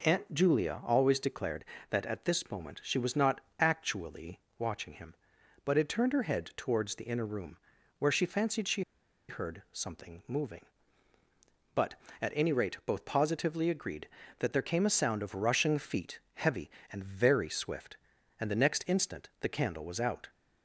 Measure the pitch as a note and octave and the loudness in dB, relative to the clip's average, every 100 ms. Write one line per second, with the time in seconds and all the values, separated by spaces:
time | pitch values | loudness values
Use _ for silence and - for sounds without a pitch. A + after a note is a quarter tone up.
0 | D#3+ F3 - D3 F#3 B2+ E2+ D#2+ - A#2+ | 4 2 0 2 4 4 2 -2 2 4
1 | C3+ C3+ C#3 - F#2 D2+ - - - G2+ | 6 4 0 -2 -4 -4 -10 -18 -2 -2
2 | - A2+ - F3 - G2 D#2+ - - C3+ | -2 -2 -2 -2 -4 -8 -8 -12 -4 0
3 | A#2+ D3 C3+ - _ - D#3+ D#3 - G2+ | 0 4 2 2 _ 2 2 2 -4 -4
4 | E2 D2 E2 F#2 _ _ A#2 G#2 - - | -6 -8 -12 -12 _ _ -4 -4 -10 -12
5 | E2 - _ _ _ - - C#3+ D3+ - | -16 -18 _ _ _ -8 2 2 2 2
6 | B3+ C#4+ F3+ G2+ E2 - - A#2 G#2+ - | 2 2 0 -2 -2 -8 0 0 0 -6
7 | - A#2+ A2 G#2 E2 D#2 _ _ _ _ | -4 -4 -2 -4 -6 -12 _ _ _ _
8 | C#3+ - F3 G3+ A3 - G3 - F#3 _ | 0 2 0 0 0 -2 -2 -4 -4 _
9 | _ _ - - F2 E2+ _ - G2+ E2 | _ _ -14 -6 -6 -6 _ -10 -8 -8
10 | - G#2+ - C3+ C3+ - - _ _ _ | -14 -14 -6 -4 -4 -10 -18 _ _ _
11 | _ _ _ _ _ _ _ - A2+ - | _ _ _ _ _ _ _ 0 0 -2
12 | - - A2+ D3 D#3+ B2+ G2 - - G2+ | -20 -4 -2 2 2 4 0 -2 -2 -2
13 | - C#3 D3+ E3 E3 D#3+ E3 D#3+ - D2+ | 0 2 2 2 -2 0 0 0 -6 -8
14 | - - - - B2 C3+ - E3+ G3+ - | -12 -18 -20 -4 0 0 0 2 4 4
15 | B2+ G#2+ G2+ F#2+ A2 B2+ D#3 D3 - G2+ | 2 0 -2 0 2 4 2 2 0 -4
16 | - - _ - D#3+ A2 D2 - - G2+ | -4 -14 _ -2 -2 -2 -10 -16 -12 -10
17 | F#2+ F#2+ B2 C3+ D#2+ - - D2+ - - | -8 4 6 6 2 -6 -6 -8 -10 -20
18 | _ _ _ _ G#2+ G#2 C#3+ - - F#3+ | _ _ _ _ -2 2 2 2 0 0
19 | - D#2 - _ A#2 - A#2+ D#2 D#2+ F2+ | 0 -6 -14 _ -6 0 -2 -2 -6 -2
20 | A#2+ F2+ - _ _ _ | -2 -2 -12 _ _ _